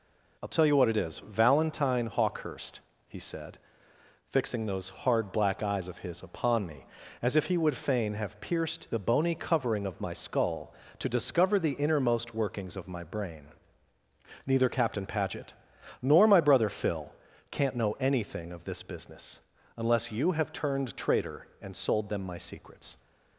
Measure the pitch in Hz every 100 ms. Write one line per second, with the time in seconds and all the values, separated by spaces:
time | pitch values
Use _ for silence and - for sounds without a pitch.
0 | _ _ _ _ - - 156 143 117 110
1 | 85 - - 104 113 147 160 - 135 127
2 | 117 - 110 - 85 76 - - _ _
3 | _ 92 - 80 78 - _ _ _ _
4 | - _ _ 135 - 113 110 95 92 -
5 | 135 117 104 107 101 95 104 101 90 -
6 | 92 82 87 - 123 117 90 76 - -
7 | - - 123 143 - 180 156 131 - 127
8 | 107 104 104 - - 165 160 - - 113
9 | 95 127 170 165 - 160 127 107 98 92
10 | 92 87 - 139 101 80 - - - -
11 | 127 117 - - 185 202 160 135 151 151
12 | 123 117 - 110 104 - 92 95 90 90
13 | 82 107 92 80 71 - _ _ _ _
14 | _ _ - - - 135 127 - 117 -
15 | 98 107 98 - - - _ _ - -
16 | 131 156 220 190 147 131 107 - 104 82
17 | 73 - - - _ - 139 123 110 107
18 | 131 135 104 90 85 87 - 90 - 82
19 | - 80 - - _ _ _ - 117 117
20 | - 110 165 156 151 - 147 139 131 -
21 | - 120 85 76 - _ 101 95 - 107
22 | 101 101 95 87 - 80 - - - -
23 | _ _ _